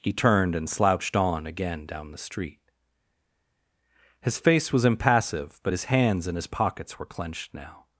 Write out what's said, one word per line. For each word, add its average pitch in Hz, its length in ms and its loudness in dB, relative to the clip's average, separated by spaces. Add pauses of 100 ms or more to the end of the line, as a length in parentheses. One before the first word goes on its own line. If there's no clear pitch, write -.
He 101 120 0
turned 98 420 4
and 80 120 -4
slouched 95 480 0
on 87 300 0
again 82 400 -6
down 76 260 -10
the 76 60 -14
street. - 420 -10 (1600)
His - 180 -4
face 165 320 4
was 123 140 4
impassive, 113 760 2
but 95 100 0
his 90 140 -4
hands 107 420 0
in 87 80 -4
his 87 120 -4
pockets - 520 -4
were - 60 -8
clenched - 480 -10
now. - 320 -16 (140)